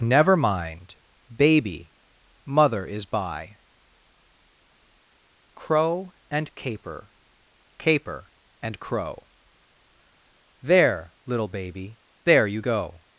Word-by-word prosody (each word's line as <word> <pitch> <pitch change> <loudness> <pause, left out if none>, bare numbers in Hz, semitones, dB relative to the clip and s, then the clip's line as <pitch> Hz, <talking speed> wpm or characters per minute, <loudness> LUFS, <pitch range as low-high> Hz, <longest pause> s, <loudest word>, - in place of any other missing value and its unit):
Never 150 +11 +6
mind, 90 - -2 0.4
Baby, 140 - +3 0.5
Mother 135 -9 +3
is 105 0 -6
by. - - -6 2.0
Crow 165 +4 -1 0.2
and 150 +1 -3
caper, 115 -5 -10 0.7
caper 155 -2 -1 0.3
and - - -7
crow, - - -7 1.4
There, 130 - +4
little 120 -3 -2
Baby, 95 +3 -11 0.3
there 170 -10 +7
you 105 +2 -5
go! 105 -7 -3
115 Hz, 80 wpm, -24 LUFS, 95-155 Hz, 2.0 s, there